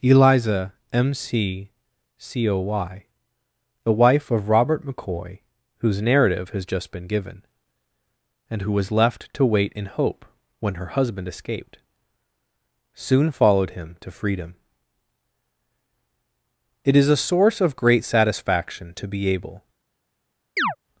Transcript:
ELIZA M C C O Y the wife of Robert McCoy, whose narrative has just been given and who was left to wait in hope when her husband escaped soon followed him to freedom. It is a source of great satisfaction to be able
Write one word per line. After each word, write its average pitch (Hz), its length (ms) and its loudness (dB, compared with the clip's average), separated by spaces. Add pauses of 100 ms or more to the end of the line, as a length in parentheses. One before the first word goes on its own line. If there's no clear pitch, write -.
ELIZA 127 680 4 (180)
M 127 220 0
C 98 560 -4 (480)
C 117 320 -4
O 101 80 0
Y 95 480 -6 (800)
the 117 80 0
wife 120 400 4
of 107 180 0
Robert 120 340 2
McCoy, 92 560 -10 (380)
whose 101 240 0
narrative 110 500 0
has 95 140 -6
just - 260 -6
been 90 140 -12
given 95 400 -8 (1040)
and 107 140 -6
who 104 100 -4
was 101 180 0
left 110 440 0
to 139 100 2
wait 104 300 0
in 104 100 -8
hope - 400 -6 (360)
when 101 160 -4
her 92 220 -6
husband 101 300 -4
escaped - 520 -12 (1120)
soon 143 360 2
followed 98 420 4
him 85 280 -14
to - 100 -12
freedom. 90 440 -6 (2250)
It 135 100 4
is 143 140 6
a 147 160 2
source 190 340 2
of 165 160 0
great 120 300 2
satisfaction 95 880 -2
to - 140 -10
be 98 200 -4
able 92 360 -6 (1400)